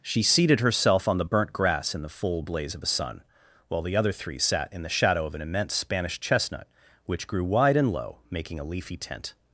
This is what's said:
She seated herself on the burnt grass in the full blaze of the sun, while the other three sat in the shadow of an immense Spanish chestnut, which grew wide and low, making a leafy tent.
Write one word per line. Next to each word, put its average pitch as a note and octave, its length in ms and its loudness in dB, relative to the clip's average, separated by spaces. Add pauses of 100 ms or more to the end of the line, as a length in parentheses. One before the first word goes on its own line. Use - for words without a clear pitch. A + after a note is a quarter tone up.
She - 220 0
seated D#3 380 6
herself A2 460 4
on F#2+ 100 2
the F2+ 80 0
burnt G#2 280 0
grass F2 420 0
in D#2+ 80 -6
the D2+ 80 -8
full F2 320 -2
blaze D#2 360 -4
of C#2+ 60 -12
the - 80 -6
sun, A#1+ 360 -4 (460)
while E2 140 -2
the F2+ 140 0
other G#2+ 160 2
three C#2 260 -8
sat - 340 0
in F2 100 -8
the D#2+ 60 -6
shadow E2+ 360 2
of D2+ 100 -6
an D#2 60 -8
immense F2+ 320 -4
Spanish - 460 -2
chestnut, - 480 -2 (380)
which F2+ 220 -4
grew F2+ 180 0
wide C3 320 4
and C#3 140 4
low, A#1+ 280 -6 (100)
making E2 300 -6
a C#2+ 60 -6
leafy F2 320 -8
tent. - 380 -12 (200)